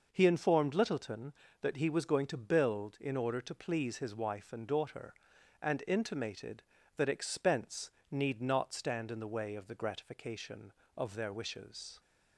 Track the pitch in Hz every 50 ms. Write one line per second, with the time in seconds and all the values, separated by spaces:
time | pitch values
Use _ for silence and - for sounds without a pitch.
0 | _ _ _ - 185 180 175 165 - 196 170 156 147 143 131 180 233 - 180 135
1 | - - 110 107 120 143 - - - - _ _ - 143 - 131 156 160 151 165
2 | - - 156 139 139 135 - 131 110 - 165 160 143 120 107 104 101 107 - -
3 | - 143 135 135 117 117 117 127 - - 127 _ - - 170 160 139 120 110 -
4 | 135 113 101 110 113 107 104 104 - - - 113 113 110 143 151 156 139 - -
5 | - - - _ _ _ _ - - _ _ _ - 151 147 135 - - 185 214
6 | 220 - - 139 120 107 95 - - - 110 113 _ _ _ _ _ _ _ -
7 | 147 135 143 - - - - - - 185 156 117 113 _ - - - - _ _
8 | _ _ - 139 139 139 123 107 123 131 135 131 - - - - - 147 123 117
9 | 113 113 120 110 110 107 110 113 107 104 104 104 95 95 120 - 113 107 95 -
10 | - _ 117 - - 120 113 104 - - 113 107 107 101 _ _ _ _ _ -
11 | 131 104 98 110 113 104 98 113 113 - - - 104 - - - - - - -
12 | _ _ _ _ _ _ _